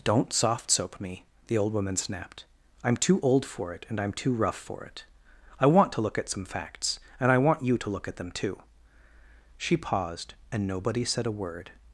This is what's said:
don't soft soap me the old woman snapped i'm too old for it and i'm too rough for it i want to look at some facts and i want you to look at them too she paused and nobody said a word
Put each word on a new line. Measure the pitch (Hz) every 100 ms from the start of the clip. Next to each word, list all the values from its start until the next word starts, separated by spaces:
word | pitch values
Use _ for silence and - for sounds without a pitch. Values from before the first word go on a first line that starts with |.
don't | - 110 175
soft | - 113 117 -
soap | - 90 -
me | 95 90 _ _ -
the | 110
old | 104
woman | 107 98
snapped | 92 - 92 - - - _ _ _
i'm | 123 120
too | - 185
old | 135 135
for | 131 - 87
it | 87 -
and | 107
i'm | 101
too | - 139
rough | 120 95 -
for | - -
it | - - - _ _ - - -
i | 135
want | 180 160
to | -
look | 104 -
at | -
some | 101 92
facts | 95 78 - - - - -
and | 127
i | 127
want | 135 123
you | 127 117
to | 107
look | 92 -
at | -
them | 90
too | - 107 - _ _ _ _ - - - - _ -
she | - 165
paused | - 104 85 85 - - -
and | 113 98
nobody | 92 113 120
said | 117 - 117
a |
word | 104 90 85 90 - -